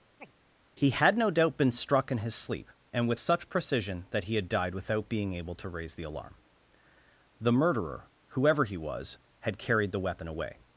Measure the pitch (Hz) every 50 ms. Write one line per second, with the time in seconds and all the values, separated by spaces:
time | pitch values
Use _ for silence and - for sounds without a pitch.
0 | _ _ _ _ - _ _ _ _ _ _ _ _ _ _ - 143 139 120 -
1 | 151 175 208 226 226 208 160 165 160 160 - - 143 127 117 - - - 143 135
2 | - - 131 110 101 117 - - - - 117 67 - - - _ _ _ - 120
3 | 120 117 117 - - - 170 170 - _ - 185 - - 143 120 98 101 92 87
4 | 90 - - 107 87 98 113 107 92 85 110 98 90 92 90 95 - - 110 107
5 | 104 - 117 107 101 98 92 87 82 82 87 - - 95 87 82 82 78 - -
6 | 82 76 76 71 - - - _ _ _ _ _ _ _ _ _ _ _ _ _
7 | _ _ _ _ _ _ _ _ 113 117 120 127 151 175 160 113 87 73 65 -
8 | - - _ _ _ _ - 131 131 147 160 147 135 98 101 82 78 76 62 62
9 | 69 - - - _ _ _ _ - 113 98 - - - 117 107 104 95 87 98
10 | 90 92 82 - 82 82 80 80 78 57 - - - _ _